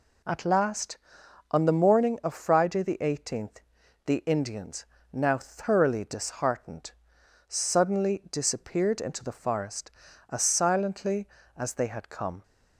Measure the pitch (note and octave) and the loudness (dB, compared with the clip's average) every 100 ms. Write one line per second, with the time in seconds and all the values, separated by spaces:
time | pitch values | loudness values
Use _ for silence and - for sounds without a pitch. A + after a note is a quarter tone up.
0 | _ _ - E3 F3 F#3 G#3 G#3 - - | _ _ -8 -4 2 2 2 -4 -10 -12
1 | _ - - - _ D#3 D#3+ D#3+ F3+ A3 | _ -20 -20 -20 _ 2 4 6 6 6
2 | A#3 A3+ E3 - - D#3+ F3 F#3+ F#3+ - | 4 -2 -6 -6 4 4 4 0 -2 -2
3 | D3+ C#3+ - A#2 G#2 - _ _ _ _ | -2 -2 -6 -8 -8 -14 _ _ _ _
4 | - C#3+ - D#3 C3 G#2+ E2+ - - _ | -2 0 2 0 0 -6 -10 -14 -16 _
5 | _ C3 C#3+ C3+ - - - G#3 D3 A2+ | _ -2 0 0 -4 -10 0 4 4 2
6 | G2+ G#2+ - - C#3 A#2+ - E2 - _ | -4 -8 -8 -2 0 0 -8 -16 -16 _
7 | _ _ _ _ _ - - F3 F#3 G3 | _ _ _ _ _ -6 0 2 2 2
8 | G3 G3 - D3 C#3+ B2 - E3+ F#3+ A3 | 0 -2 -6 -4 -4 -4 -4 -2 0 -2
9 | - - B2 - B2 A2 G2+ - - _ | -6 -8 -10 -6 -4 -2 -4 -10 -14 _
10 | - - _ - - - F3 F#3+ G3 F#3+ | -20 -20 _ -4 -2 2 2 2 -2 -4
11 | G3 G3+ G3+ - _ - B2 - A#2 A2+ | -4 -4 -6 -20 _ -8 -8 -4 -4 -4
12 | - - G2+ F2+ _ _ _ | -14 -8 -8 -8 _ _ _